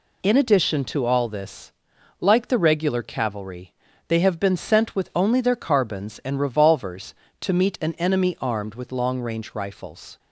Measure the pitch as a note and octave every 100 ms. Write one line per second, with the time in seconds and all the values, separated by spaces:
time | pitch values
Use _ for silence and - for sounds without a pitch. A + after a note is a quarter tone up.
0 | _ _ F#3+ B3 C4 G3 - D3 C3 D3
1 | A#2+ B2+ A#2+ G2+ G2 - - _ _ _
2 | _ _ F3+ A#3 - A#3+ E3 D#3 D3+ A#2+
3 | A2 - A2 G2+ F#2+ F2 F2+ _ _ _
4 | _ E3 F#3+ E3+ G3 F#3 - G#3+ A3 -
5 | - E3+ G3+ B3+ A#3+ B3 - C#3+ A2+ G2
6 | G#2 - C3 C#3 C#3 C#3 D3+ D3+ G2 F2+
7 | - _ _ _ - F3 F#3+ - D#3+ D#3+
8 | F3+ F#3+ F3+ - C3 A2 G#2 G#2+ B2+ B2+
9 | B2 B2+ A#2+ A2+ G#2+ A2 G2+ - F2 D#2+
10 | - - _